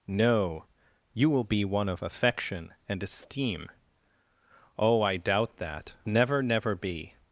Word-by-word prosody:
"No, 100 -5 +2 0.5
you 145 +7 +4
will 135 -5 +3
be 105 -1 +1
one 100 0 0
of 90 - -5
affection 100 -8 -1
and - - -4
esteem." 120 - -4 1.1
"Oh, 110 +1 +4
I 100 -3 +2
doubt 105 +6 0
that 80 -3 -9
never, 125 +6 +3
never 110 -3 +1
be!" 85 -4 -7
105 Hz, 130 wpm, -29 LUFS, 95-115 Hz, 1.1 s, you